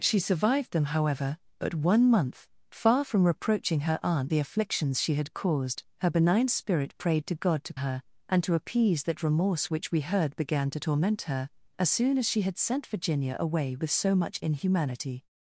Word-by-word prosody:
She 215 Hz, -, +4 dB
survived 215 Hz, -, +1 dB
them 160 Hz, -3 st, +2 dB
however, 145 Hz, -1 st, -1 dB, 0.2 s
but -, -, -3 dB
one 200 Hz, +11 st, +5 dB
month. 175 Hz, -, +1 dB, 0.2 s
Far 240 Hz, +5 st, +3 dB
from 210 Hz, -9 st, +2 dB
reproaching 175 Hz, -2 st, +1 dB
her 160 Hz, +1 st, -1 dB
aunt 155 Hz, -4 st, -1 dB
the 155 Hz, 0 st, +1 dB
afflictions 145 Hz, -, -1 dB
she 155 Hz, -, +1 dB
had 150 Hz, +1 st, -3 dB
caused, 135 Hz, -9 st, -2 dB
her 175 Hz, -, +1 dB
benign 175 Hz, +9 st, +3 dB
spirit 170 Hz, -, 0 dB
prayed 160 Hz, -3 st, 0 dB
to 175 Hz, -, -2 dB
God 165 Hz, -3 st, -1 dB
to -, -, -9 dB
her, 130 Hz, -1 st, -4 dB, 0.3 s
and 180 Hz, -2 st, +3 dB
to 170 Hz, -, +1 dB
appease 180 Hz, -3 st, +1 dB
that 165 Hz, -1 st, -3 dB
remorse 160 Hz, +2 st, +1 dB
which 160 Hz, +1 st, -3 dB
we 160 Hz, -3 st, +1 dB
heard 160 Hz, -2 st, -1 dB
began 140 Hz, -2 st, -1 dB
to 150 Hz, -, -6 dB
torment 160 Hz, +7 st, 0 dB
her, 135 Hz, -3 st, -4 dB, 0.3 s
as 185 Hz, -3 st, +2 dB
soon 265 Hz, +3 st, +3 dB
as 250 Hz, -3 st, +1 dB
she 215 Hz, -, +1 dB
had 190 Hz, -2 st, -3 dB
sent 265 Hz, +4 st, 0 dB
Virginia 145 Hz, -9 st, -2 dB
away 155 Hz, -6 st, -2 dB
with 155 Hz, +2 st, -4 dB
so 195 Hz, +4 st, +3 dB
much 180 Hz, -2 st, 0 dB
inhumanity. 145 Hz, -5 st, -2 dB
165 Hz, 190 wpm, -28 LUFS, 145-190 Hz, 0.3 s, one